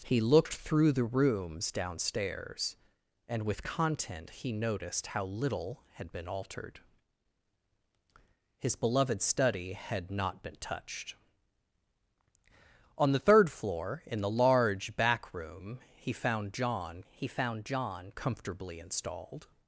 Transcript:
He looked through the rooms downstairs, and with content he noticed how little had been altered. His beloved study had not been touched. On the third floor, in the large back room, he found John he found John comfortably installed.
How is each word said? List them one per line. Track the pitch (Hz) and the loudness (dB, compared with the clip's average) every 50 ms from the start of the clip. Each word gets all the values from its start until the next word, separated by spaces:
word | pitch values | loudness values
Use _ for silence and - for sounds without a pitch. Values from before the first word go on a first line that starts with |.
| - | 0
He | - 127 117 | 2 2 4
looked | 110 117 143 160 160 - - | 6 8 8 6 6 6 -8
through | - - - 156 151 156 156 135 | -8 -4 2 4 6 6 6 6
the | 131 120 | 4 0
rooms | 113 120 131 143 139 113 98 92 85 78 85 - - | 2 2 4 4 4 4 2 -2 -4 -6 -6 -6 -4
downstairs, | - - 90 87 87 - - - - 110 101 92 - - - - - - - - - _ _ _ _ _ _ _ _ _ _ | -4 -4 -4 -4 -4 -4 -4 -2 -2 -2 -2 -2 -4 -8 -10 -12 -8 -6 -6 -6 -6 _ _ _ _ _ _ _ _ _ _
and | - 120 113 107 | -6 -4 -2 0
with | 107 101 - - | -2 -2 -2 -4
content | - - - 165 160 156 - - - 90 80 85 - | -6 -2 0 0 0 0 -2 -4 -8 -8 -12 -12 -14
he | - - - 131 | -16 -8 -6 -4
noticed | 110 104 113 117 107 95 - 87 - - - | -2 -2 0 -2 -2 -2 -4 -4 -6 -6 -6
how | - - 107 98 | -4 -4 -4 -4
little | 95 98 107 139 139 110 87 85 92 123 - _ _ _ | -4 -4 -2 -2 -2 -2 -2 -4 -6 -8 -10 _ _ _
had | - 98 82 | -12 -12 -10
been | - 90 85 | -8 -10 -8
altered. | 87 95 98 95 - - - - - - - _ _ _ _ _ _ _ _ _ _ _ _ _ _ _ _ _ _ _ _ _ _ _ _ _ _ _ - _ _ _ _ _ _ _ | -6 -8 -8 -8 -8 -10 -12 -12 -12 -14 -18 _ _ _ _ _ _ _ _ _ _ _ _ _ _ _ _ _ _ _ _ _ _ _ _ _ _ _ -20 _ _ _ _ _ _ _
His | _ - 127 - | _ -2 -2 0
beloved | - - 113 120 135 139 131 117 98 | 2 2 2 4 4 4 2 0 -2
study | - - - - 135 123 107 92 90 92 95 | 0 0 2 4 2 2 2 0 -6 -8 -8
had | - - - 117 98 87 92 | -10 -8 -6 -6 -6 -4 -4
not | 98 101 98 92 - - - | -2 -2 -2 -2 -2 -6 -12
been | 80 76 _ | -12 -12 _
touched. | - - 85 - - - - - - - - _ _ _ _ _ _ _ _ _ _ _ _ _ _ _ _ _ _ _ _ _ _ _ _ _ _ _ _ - - - _ _ _ _ _ | -8 -6 -6 -6 -6 -10 -12 -10 -10 -12 -16 _ _ _ _ _ _ _ _ _ _ _ _ _ _ _ _ _ _ _ _ _ _ _ _ _ _ _ _ -20 -20 -20 _ _ _ _ _
On | - 147 139 | 2 4 4
the | 139 131 | 4 4
third | - - 214 220 202 151 | 8 8 10 10 8 6
floor, | - - - 104 87 82 85 95 127 165 - | 2 -4 -4 -4 -4 -2 -4 -4 -6 -8 -6
in | - 120 107 | -6 -4 -2
the | 98 101 | -2 0
large | 110 117 123 131 131 127 120 107 101 98 - - - | 2 4 6 6 8 6 6 4 2 -2 -6 -8 -2
back | - 113 117 117 - - - - | 2 2 4 2 2 -2 -10 -10
room, | 90 80 80 82 92 90 101 120 127 - - - | -10 -10 -10 -12 -12 -12 -12 -12 -12 -16 -20 -20
he | - - 135 117 | -8 -6 -6 -6
found | - - 127 113 107 104 101 101 | -2 -2 -2 -2 -2 -4 -6 -4
John | - 123 120 120 98 87 82 85 90 - _ | -2 -2 -2 -2 -4 -6 -8 -10 -14 -16 _
he | - - 139 127 | -10 -10 -10 -6
found | - - 131 120 113 110 107 | -4 -4 -4 -2 -4 -6 -6
John | - 135 131 131 107 92 87 90 104 | -4 -2 -2 -2 -4 -6 -8 -12 -12
comfortably | - - - 135 117 - - 104 87 85 95 90 85 82 | -12 -4 -4 -4 -4 -2 -6 -8 -8 -6 -8 -10 -10 -10
installed. | 82 92 - - - 87 87 85 90 - - 151 - _ _ _ _ | -10 -8 -8 -6 -6 -6 -8 -8 -10 -12 -12 -14 -14 _ _ _ _